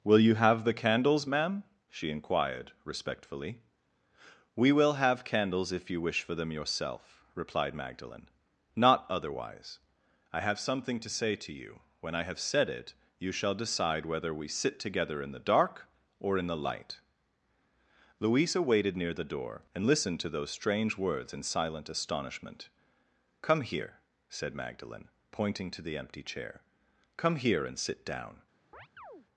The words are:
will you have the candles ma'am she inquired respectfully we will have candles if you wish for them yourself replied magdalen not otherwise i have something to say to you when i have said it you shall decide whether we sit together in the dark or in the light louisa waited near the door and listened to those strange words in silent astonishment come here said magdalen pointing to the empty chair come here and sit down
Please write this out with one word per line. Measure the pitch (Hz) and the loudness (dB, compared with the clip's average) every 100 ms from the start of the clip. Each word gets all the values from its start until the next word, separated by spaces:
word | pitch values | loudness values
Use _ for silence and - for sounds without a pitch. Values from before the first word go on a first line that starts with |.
will | 104 107 | 10 10
you | 113 | 10
have | 110 113 113 | 8 6 6
the | 113 | 2
candles | 113 113 113 135 151 135 | 2 4 6 6 4 2
ma'am | 143 165 202 - _ _ | 0 0 -4 -8 _ _
she | - 80 | -6 -4
inquired | 76 - 87 69 64 64 _ | -4 0 2 2 -2 -10 _
respectfully | 76 73 - 65 - 71 78 117 _ _ _ _ _ _ - - _ | -10 -8 -6 -8 -10 -8 -8 -10 _ _ _ _ _ _ -20 -20 _
we | - 131 | 4 6
will | 147 147 | 8 6
have | 139 131 123 | 6 2 2
candles | - 113 98 90 90 | 0 2 2 0 0
if | 90 - | -4 -2
you | 87 | -2
wish | 82 78 | 0 -2
for | - | -4
them | 82 80 | -4 -4
yourself | 78 76 - 71 60 - - _ | -4 -4 -4 -4 -6 -14 -20 _
replied | - 80 85 71 | -8 -4 -2 -2
magdalen | 73 65 62 62 57 58 _ _ _ _ | -4 -10 -10 -14 -14 -18 _ _ _ _
not | - 123 123 - | 4 6 6 2
otherwise | 92 78 64 57 - - - _ _ _ _ _ | -4 -2 -6 -8 -12 -18 -20 _ _ _ _ _
i | 82 | -4
have | 104 104 | -2 -2
something | - 131 127 120 | -2 -4 -2 -6
to | 113 | -6
say | - 113 | -4 -2
to | 101 - | -2 -6
you | 69 53 57 _ _ | -12 -14 -18 _ _
when | 82 | -6
i | 82 | -4
have | 85 85 | -4 -6
said | - 143 110 | -2 0 0
it | 62 - - _ _ | -4 -10 -20 _ _
you | 92 | -4
shall | - 101 | -2 -2
decide | 98 113 - 87 80 78 | -2 -4 -2 0 0 -2
whether | 80 82 | -2 -2
we | 78 76 | -4 -6
sit | - - - | -2 -4 -2
together | 107 95 78 73 | -4 -2 -2 -4
in | 71 | -8
the | 65 | -6
dark | - 117 180 - - _ _ _ | 2 2 2 -4 -20 _ _ _
or | 98 95 | -2 0
in | 87 | 0
the | 82 | -2
light | 69 60 - - _ _ _ _ _ _ _ _ _ _ _ _ | -2 -4 -10 -20 _ _ _ _ _ _ _ _ _ _ _ _
louisa | 107 123 165 185 | 2 4 4 0
waited | 156 110 101 90 | 4 4 4 0
near | 85 | -2
the | 82 | -2
door | 76 76 60 55 _ | -4 -4 -6 -10 _
and | 90 | -2
listened | 107 151 98 82 | 2 2 2 -4
to | 87 | -4
those | 78 73 | -4 -6
strange | - 110 104 110 - | -4 -2 0 -2 0
words | 95 69 62 | -2 -2 -6
in | 71 | -10
silent | - 92 82 78 76 | -4 -2 -2 -6 -8
astonishment | 80 - 76 65 - - - - _ _ _ _ _ _ _ | -8 -4 -6 -6 -10 -14 -16 -20 _ _ _ _ _ _ _
come | - 160 | -2 -2
here | 117 78 50 - _ _ _ | 0 -6 -6 -16 _ _ _
said | - 71 | -8 -8
magdalen | 69 62 62 58 57 - _ _ | -6 -10 -12 -14 -16 -18 _ _
pointing | - 104 101 90 | -2 -2 -2 -8
to | - | -8
the | 80 76 | -6 -6
empty | 67 71 | -8 -12
chair | - - 57 - _ _ _ _ _ - | -12 -10 -10 -14 _ _ _ _ _ -2
come | 170 | -2
here | 160 120 85 | 2 2 2
and | 64 65 | 0 -6
sit | - - | -6 -6
down | - 65 57 - _ _ _ - - - 784 392 220 | -6 -8 -10 -18 _ _ _ -20 -20 -20 -20 -20 _